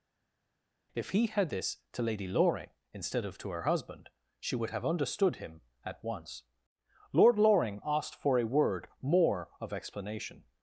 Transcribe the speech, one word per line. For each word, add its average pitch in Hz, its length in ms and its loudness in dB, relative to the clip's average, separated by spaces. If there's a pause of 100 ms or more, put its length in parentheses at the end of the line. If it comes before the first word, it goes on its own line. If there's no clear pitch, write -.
(920)
If - 180 -4
he 220 160 2
had 175 260 -2
this - 280 -4 (140)
to 123 100 -4
Lady 107 260 -2
Loring, 110 420 0 (240)
instead 104 320 -4
of 92 120 -8
to 101 120 -8
her 85 140 -4
husband, 143 440 -4 (320)
she - 160 -4
would 113 160 -2
have 104 160 -4
understood 160 500 0
him 82 260 -12 (220)
at - 200 -8
once. 98 400 -8 (680)
Lord 208 260 6
Loring 165 460 4
asked 151 320 -2
for 131 220 2
a 117 80 2
word 113 420 0 (140)
more 131 480 2 (100)
of 107 140 -6
explanation. 101 720 -8 (180)